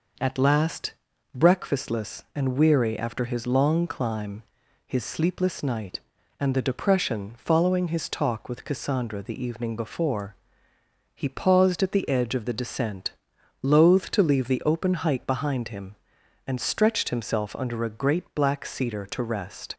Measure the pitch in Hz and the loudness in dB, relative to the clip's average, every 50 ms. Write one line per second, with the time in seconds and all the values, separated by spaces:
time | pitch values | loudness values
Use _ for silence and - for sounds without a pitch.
0 | _ _ _ - 123 131 - - 131 139 147 147 156 165 - - - - - _ | _ _ _ -4 -4 -4 0 2 2 4 4 2 2 0 -4 -8 -10 -12 -12 _
1 | _ _ _ _ _ _ - 123 151 175 185 - - - 143 127 - - 117 113 | _ _ _ _ _ _ -2 4 6 6 6 4 0 -4 -4 -4 -2 -4 -4 -4
2 | 104 - - - - _ _ 156 135 131 123 131 156 160 151 135 120 110 113 - | -4 -6 -12 -16 -18 _ _ -2 -2 0 2 2 4 4 4 4 2 0 -2 -2
3 | 113 117 - - 123 113 120 120 113 120 127 135 139 147 160 170 175 170 - - | -6 -6 -4 -4 -4 -2 -4 -4 -2 0 2 2 4 4 2 0 0 -2 -4 -4
4 | 131 117 110 107 107 101 101 107 - _ _ _ _ _ _ _ _ _ - 127 | -4 -2 -2 -4 -4 -6 -8 -10 -14 _ _ _ _ _ _ _ _ _ -4 -4
5 | - - - - 165 180 - - 180 185 - - - 139 120 110 107 92 - - | -4 -4 -4 -2 -2 -2 0 0 -2 -2 -2 -2 -4 -2 -2 -2 -6 -8 -10 -14
6 | _ _ _ _ _ _ _ _ 143 135 127 131 107 131 123 - - 202 190 185 | _ _ _ _ _ _ _ _ -2 2 2 2 0 0 -4 0 2 2 2 2
7 | - - 117 104 98 101 117 - _ - 160 165 175 180 185 180 180 160 160 160 | 2 -2 -4 -4 -6 -8 -12 -12 _ 2 4 4 4 2 2 0 0 0 -2 -4
8 | - - - - 156 127 113 110 _ - 123 - - - 143 - - - 135 127 | -4 -6 -4 -2 0 0 0 -2 _ -8 -8 -8 -4 -6 -6 -4 -2 -2 -2 -2
9 | 120 110 107 101 98 - 113 117 127 123 113 113 120 117 113 104 110 - - - | -2 -4 -6 -6 -6 -6 -6 -4 -4 -6 -4 -4 -4 -4 -4 -4 -6 -6 -4 -2
10 | 170 151 120 104 101 104 - _ _ _ _ _ _ _ _ _ _ _ _ _ | 0 0 0 -2 -4 -6 -12 _ _ _ _ _ _ _ _ _ _ _ _ _
11 | _ _ _ - - 135 _ - - 185 185 185 185 185 180 - 190 185 - 196 | _ _ _ -6 -6 -4 _ 0 4 4 6 6 6 4 4 0 -2 0 0 -2
12 | - - 135 127 123 117 - 123 107 120 113 107 123 - - - 123 107 101 95 | 0 2 0 0 0 0 -2 -2 -2 -2 -4 -4 -6 -6 -2 -2 -2 -2 -2 -6
13 | - - _ _ _ _ _ _ _ _ _ _ - 139 147 151 165 175 180 190 | -10 -12 _ _ _ _ _ _ _ _ _ _ 0 4 6 8 8 8 6 6
14 | - - - - 180 147 139 135 123 123 135 - - 151 160 - - 185 185 156 | 2 0 2 2 4 4 4 2 2 0 0 2 2 0 0 2 0 0 0 0
15 | - 170 139 - - - 131 123 143 147 139 127 117 - 110 98 98 95 104 _ | 0 0 0 0 0 -2 -2 0 0 -2 -2 -2 -4 -6 -8 -10 -10 -12 -14 _
16 | _ _ _ _ _ _ _ _ _ - 131 123 - - - - 208 220 226 - | _ _ _ _ _ _ _ _ _ -4 -4 -4 -4 -6 0 2 2 2 2 -2
17 | - - 127 120 110 - - 107 107 104 - - 131 120 117 113 117 113 104 - | -4 -2 -4 -4 -2 -2 -2 -2 -2 -4 -6 -6 -4 -4 -4 -4 -4 -6 -4 -2
18 | 135 139 151 180 - _ _ 151 143 139 143 - - - - - 131 120 104 104 | 0 0 0 0 -4 _ _ 0 2 2 0 -2 -6 -14 -4 -4 -2 -2 -2 -6
19 | 98 - - - 120 113 117 101 90 104 - - - - - | -6 -6 -4 -6 -4 -2 -2 -4 -4 -8 -12 -16 -14 -14 -14